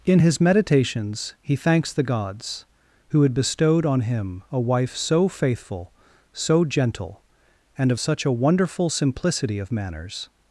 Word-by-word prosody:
In 185 -1 +5
his 165 -3 +5
Meditations, 135 - +2
he 140 -2 -1
thanks 165 +1 +2
the 150 - 0
gods, 110 -4 -5 0.4
who 150 - +3
had 140 -3 +4
bestowed 160 +5 +2
on 135 -3 +1
him 100 -5 -5
a 130 - -3
wife 125 +1 0
so 165 +4 +2
faithful, 105 - -4 0.4
so 160 +2 +2
gentle, 125 -7 -3 0.6
and 130 -2 +2
of 120 - -2
such 155 +6 -2
a 145 - +1
wonderful 165 +6 +1
simplicity 140 - -1
of 100 -2 -8
manners. 95 -4 -7
130 Hz, 150 wpm, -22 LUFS, 110-160 Hz, 0.6 s, In